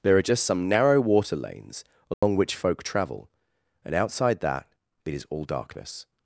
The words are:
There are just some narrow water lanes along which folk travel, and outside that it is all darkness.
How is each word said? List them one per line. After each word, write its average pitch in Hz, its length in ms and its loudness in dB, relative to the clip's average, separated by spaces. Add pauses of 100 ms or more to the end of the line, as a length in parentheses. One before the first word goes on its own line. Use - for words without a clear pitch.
There 98 140 6
are 95 100 2
just 120 180 0
some 92 220 -2
narrow 131 320 4
water 104 360 2
lanes 50 480 -12 (260)
along 104 260 0
which 95 200 2
folk 90 260 -2
travel, 67 480 -6 (560)
and - 80 -6
outside 110 460 0
that 69 280 -4 (380)
it 78 80 -4
is 69 160 -10
all 78 160 -6
darkness. - 640 -10 (180)